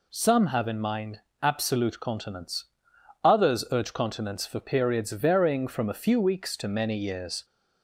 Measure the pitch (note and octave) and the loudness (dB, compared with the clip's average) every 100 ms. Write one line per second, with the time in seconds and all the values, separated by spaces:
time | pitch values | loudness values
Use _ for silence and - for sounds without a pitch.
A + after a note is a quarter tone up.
0 | _ - - A#3+ F3+ B2 A2+ A2 G#2+ G#2+ | _ 0 4 4 4 2 -2 -2 -4 -4
1 | G#2+ G#2 _ _ D3 C#3+ - B2+ A#2 - | -8 -12 _ _ -2 0 -2 2 0 -2
2 | - A2 - F#2+ E2+ - - _ _ _ | -6 -6 -8 -12 -10 -12 -12 _ _ _
3 | - - D#3+ G#3+ F3 A#2 - B2 A2+ - | -20 2 4 6 4 2 0 -2 -2 -2
4 | A#2 - G#2 G2+ - A#2+ - C#3 B2 A#2 | -4 -2 -8 -8 -8 -8 -2 0 2 0
5 | G#2+ G#2+ D3+ F#3+ E3+ C#3 C3 - G#2+ - | -4 -2 2 4 2 0 -4 -2 -4 -2
6 | - B3 F#3+ F#3 - - G#2 G#2 A2 G#2+ | 0 2 2 0 -6 -8 -4 -2 -2 -2
7 | G2+ F#2 F2+ - - _ _ _ | -4 -6 -6 -10 -12 _ _ _